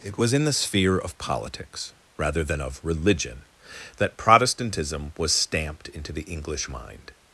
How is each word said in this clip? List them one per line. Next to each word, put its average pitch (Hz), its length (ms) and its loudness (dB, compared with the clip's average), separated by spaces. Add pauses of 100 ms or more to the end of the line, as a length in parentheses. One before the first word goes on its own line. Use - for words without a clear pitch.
It 101 140 -8
was 117 160 4
in 147 120 4
the 147 80 2
sphere 95 440 4
of - 220 -4
politics, - 720 -6 (240)
rather 78 260 0
than 76 160 0
of 67 240 -6
religion, 80 640 0 (520)
that 101 200 -2
Protestantism 82 1000 2
was 80 160 -2
stamped 76 580 -2
into 76 220 -10
the - 120 -6
English 76 480 -6
mind. - 420 -14 (220)